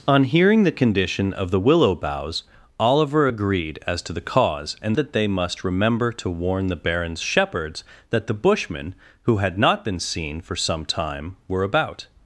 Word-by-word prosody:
On 140 -1 +6
hearing 185 +10 +6
the 165 - +4
condition 100 - +1
of 95 -1 -5
the 100 - +2
willow 95 - +5
boughs 70 +3 -5 0.4
Oliver 150 +1 +4
agreed 100 - -2
as - - -2
to - - -9
the - - -7
cause, 75 +1 0
and 110 +1 -2
that 150 -2 -1
they 110 -5 +1
must 90 -3 -3
remember 110 +6 +1
to 110 - -7
warn 90 +2 -2
the 90 -2 -3
Baron's 85 +1 -3
shepherds 190 - -1 0.3
that - - -1
the - - -1
Bushmen, 105 - -1 0.3
who 115 -4 +2
had 95 -1 -2
not 110 - +4
been 95 -6 -4
seen 80 -3 -4
for - - -9
some 80 -1 -1
time, 75 +3 -4
were 95 0 -1
about. 100 - -1
95 Hz, 180 wpm, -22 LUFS, 85-120 Hz, 0.4 s, On